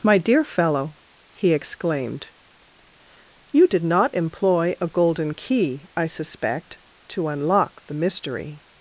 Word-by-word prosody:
"My 210 -2 +7
dear 235 - +4
fellow," 155 - 0 0.4
he 185 -5 +2
exclaimed, 145 -4 -3 1.2
"you 330 +5 +8
did 180 - 0
not 170 +2 +3
employ 175 +1 +1
a 175 - -1
golden 165 -2 +1
key, 155 - -2
I 165 -1 +1
suspect, 160 -1 -5 0.3
to 180 -6 -3
unlock 150 +7 0
the - - -10
mystery! 150 -3 -4
170 Hz, 125 wpm, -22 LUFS, 150-185 Hz, 1.2 s, you